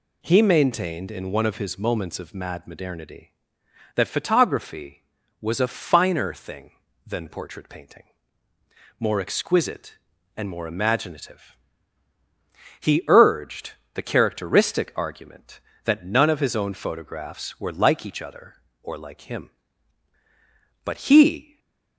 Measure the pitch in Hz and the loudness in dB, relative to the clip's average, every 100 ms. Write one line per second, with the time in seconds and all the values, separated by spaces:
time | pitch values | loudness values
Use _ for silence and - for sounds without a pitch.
0 | _ _ - 185 214 165 139 113 90 82 | _ _ 4 4 6 4 4 0 -6 -6
1 | 95 101 95 104 110 101 98 - 113 117 | -8 -6 -2 0 0 -2 -8 -2 -2 -2
2 | 92 - 85 98 92 87 87 82 92 85 | -4 -8 -10 -8 -8 -8 -10 -10 -8 -8
3 | 78 - - _ _ _ _ _ - - | -12 -16 -20 _ _ _ _ _ -6 -2
4 | 117 147 - 226 233 139 - 80 71 - | 0 -2 0 2 4 0 -6 -12 -14 -18
5 | _ _ _ _ 107 113 127 - - 170 | _ _ _ _ -4 0 -2 -2 2 4
6 | 185 165 95 76 - 73 69 _ _ _ | 4 0 -4 -6 -12 -14 -16 _ _ _
7 | - 104 82 - 78 - - - 69 - | -10 -8 -8 -10 -12 -14 -16 -20 -20 -20
8 | _ _ _ _ _ _ _ _ - _ | _ _ _ _ _ _ _ _ -20 _
9 | 110 101 92 - - 180 131 71 - _ | -2 0 -2 -8 0 0 0 -10 -18 _
10 | _ _ _ - 101 87 82 87 107 113 | _ _ _ -10 -8 -6 -8 -2 0 0
11 | 95 78 - - - _ _ _ _ _ | -4 -14 -18 -20 -20 _ _ _ _ _
12 | _ _ _ _ _ _ - - - 151 | _ _ _ _ _ _ -20 -4 0 0
13 | - 202 180 78 73 - - - _ - | 6 8 8 4 -10 -14 -16 -20 _ -10
14 | - 135 110 - 85 147 214 - 95 - | 0 2 2 -2 2 2 2 -4 -4 -6
15 | 80 - 73 - - - _ _ - 104 | -6 -8 -20 -20 -20 -20 _ _ -4 -2
16 | 90 117 151 151 135 113 101 98 92 82 | 0 2 4 2 -2 -2 -4 -4 -6 -8
17 | 78 80 76 80 - - 95 82 113 151 | -8 -10 -10 -10 -14 -8 -8 2 2 2
18 | 101 - 73 - - _ _ _ - 78 | -6 -10 -12 -14 -20 _ _ _ -10 -10
19 | 76 73 - 113 - _ _ _ _ _ | -12 -16 -10 -10 -10 _ _ _ _ _
20 | _ _ _ _ _ _ _ _ - 82 | _ _ _ _ _ _ _ _ -8 -8
21 | - 294 147 78 - _ _ _ _ | 6 8 8 2 -16 _ _ _ _